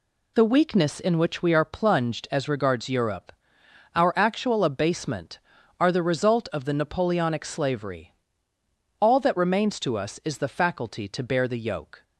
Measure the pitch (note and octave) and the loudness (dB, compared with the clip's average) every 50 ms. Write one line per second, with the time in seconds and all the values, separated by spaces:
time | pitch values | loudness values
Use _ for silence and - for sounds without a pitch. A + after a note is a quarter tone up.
0 | _ _ _ _ _ _ _ A#3 A3+ G#3+ B3 C#4+ D#4 - - G3+ D3+ C#3+ - - | _ _ _ _ _ _ _ 2 4 6 4 4 2 4 2 2 2 2 -2 -4
1 | - F#3 E3+ D#3+ E3 E3 - - - F3 E3+ D#3 D#3 _ - - A3 G#3+ F#3+ C#3+ | -2 0 2 2 2 0 -2 -2 0 2 4 4 2 _ -4 0 2 2 2 2
2 | A#2+ A#2+ A2+ - - - - C#3+ C3 D3+ D3 C3+ C#3 C3+ C3 A#2 - - C3 B2+ | 2 -2 -4 -6 -8 -4 -4 -4 -2 -2 -4 0 0 0 0 -2 -4 -4 -2 -2
3 | A#2 A2 G2 F2 _ - _ _ _ _ _ _ _ _ - - - _ _ E3+ | 0 -2 -4 -6 _ -18 _ _ _ _ _ _ _ _ -20 -20 -20 _ _ 2
4 | E3+ F3+ - F3+ G3 A3+ G#3+ - - C4 A3+ G#3+ F#3+ D#3 C3+ - D3+ E3 F3+ - | 2 2 4 2 2 2 0 -2 -2 -2 0 2 2 0 2 0 0 0 0 -2
5 | - - A#2 F#2 E2 _ - - _ _ _ _ _ _ _ _ E3+ F3+ F3 F#3 | -4 -6 -6 -6 -8 _ -20 -20 _ _ _ _ _ _ _ _ 0 2 2 2
6 | E3 F3 E3+ D3 G3+ G#3+ A3+ A#3+ A3+ - - D3+ B2+ C#3+ C#3+ D3 D3+ _ - F#3 | 0 0 0 2 2 2 2 2 0 -4 -8 -6 -4 -2 -2 -2 -2 _ -2 -2
7 | F3+ F3 F3 F3 E3 E3 D#3+ D3+ - - - E3 D3+ C3+ C3 G#2 G#2+ G2+ F2+ E2 | 0 0 0 0 0 -2 -4 -4 -8 -10 -6 -2 -2 -2 -2 -2 -6 -10 -12 -12
8 | E2+ _ _ _ _ _ _ _ _ _ _ _ _ _ _ _ _ _ _ _ | -16 _ _ _ _ _ _ _ _ _ _ _ _ _ _ _ _ _ _ _
9 | G#3 A3 B3+ C4+ B3 C4+ - F3 F3+ F3+ F#3+ G3 G#3+ G#3+ - - - D3 A2+ G2+ | 4 4 4 4 4 2 2 2 2 2 2 2 2 0 -2 -2 -4 -4 -2 -2
10 | F#2+ G#2+ - - _ D#3+ C#3+ - D3 C3 - - F3+ F3 E3+ - B2+ G#2+ - - | -4 -6 -10 -8 _ -8 -4 -4 -6 -6 -2 -2 -2 -2 0 -4 -8 -8 -8 -10
11 | G#2 G2+ - - B2+ A2 C3+ B2+ B2+ B2 B2+ A#2+ A2 A2 G2 E2 C#2+ _ - - | -10 -8 -8 -8 -4 -2 0 0 0 -2 -4 -4 -4 -4 -6 -6 -8 _ -20 -20
12 | _ _ _ | _ _ _